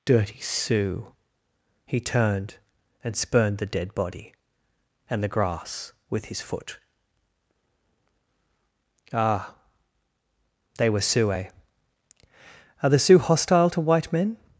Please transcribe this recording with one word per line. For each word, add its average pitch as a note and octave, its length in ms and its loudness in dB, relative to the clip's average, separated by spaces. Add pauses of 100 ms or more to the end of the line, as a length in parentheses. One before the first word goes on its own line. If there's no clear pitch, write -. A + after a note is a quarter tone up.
"Dirty A2+ 340 2
Sioux." G2+ 720 -4 (720)
He B2+ 140 -4
turned G#2 560 -2 (480)
and A2+ 120 -8
spurned G#2+ 420 0
the G#2 80 -4
dead F#2 280 -6
body - 400 -8 (760)
and G#2+ 140 -2
the G2+ 60 -2
grass - 640 -4 (160)
with A2 160 -4
his - 160 -10
foot. - 380 -10 (2250)
"Ah, A2 420 0 (1200)
they A#2 120 2
were G#2 120 0
Sioux, G#2+ 320 0
eh? F#2 200 -6 (1300)
Are C#3+ 80 2
the C#3+ 80 6
Sioux F#3 200 8
hostile E3+ 520 4
to F3 100 -2
white D#3+ 320 0
men?" G3+ 240 -2 (240)